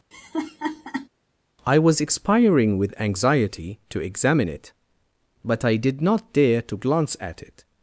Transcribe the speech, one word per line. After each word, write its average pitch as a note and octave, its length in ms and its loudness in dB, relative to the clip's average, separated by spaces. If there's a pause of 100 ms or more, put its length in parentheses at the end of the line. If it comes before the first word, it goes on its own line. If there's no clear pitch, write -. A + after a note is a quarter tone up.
(1700)
I C#3 100 4
was D#3+ 220 4
expiring D3+ 760 2
with G2+ 240 -2
anxiety G#2+ 880 -2
to G#2 100 -6
examine G#2 500 0
it, - 220 -12 (720)
but A2+ 220 -2
I A2+ 120 2
did C3 240 -2
not G3+ 320 -2
dare A#2+ 300 4
to - 140 -8
glance C#3+ 420 -2
at E2+ 240 -12
it. - 220 -20 (180)